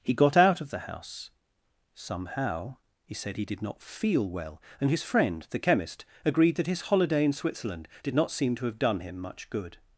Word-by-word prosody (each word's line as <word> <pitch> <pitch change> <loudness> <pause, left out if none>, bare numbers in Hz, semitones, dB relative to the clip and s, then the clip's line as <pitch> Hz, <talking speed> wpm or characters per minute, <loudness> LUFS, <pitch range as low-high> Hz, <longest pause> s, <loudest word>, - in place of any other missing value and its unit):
He - - 0
got 145 +3 +5
out 180 -1 +8
of 145 -2 -9
the - - -5
house - - -11 0.6
somehow. 90 +4 -5 0.3
He - - -12
said - - -6
he 105 - -3
did 105 -2 -7
not 105 -1 -7
feel 205 - 0
well, 80 -4 -9 0.2
and 140 - +2
his 165 +3 +1
friend, 80 -3 +1
the - - -4
chemist, - - +1 0.2
agreed 165 +1 +5
that 170 -2 -1
his 180 -1 -1
holiday 165 -7 +3
in 145 - +3
Switzerland 110 - -6
did 140 - -4
not 155 +4 +2
seem 130 -6 0
to 125 0 -4
have 110 -2 -5
done 100 -5 +1
him 90 +1 -11
much 90 0 -11
good. 100 -7 -7
125 Hz, 205 wpm, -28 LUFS, -, 0.6 s, out